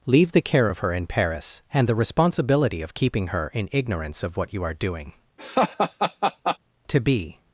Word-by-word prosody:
Leave 155 +8 +6
the 175 - +6
care 135 -7 +3
of 95 -4 -4
her - - -1
in 90 0 -3
Paris, 80 -2 -1
and 135 -4 +3
the 120 - +3
responsibility 140 - +2
of 80 - -10
keeping 115 -7 0
her 85 -3 -3
in 105 -5 -4
ignorance 100 - -2
of 85 - -5
what 95 -2 -4
you 100 -3 -5
are 80 -1 -3
doing, 80 -2 -6 1.7
to - - +3
be. 115 - -1
100 Hz, 175 wpm, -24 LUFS, 85-135 Hz, 1.7 s, Leave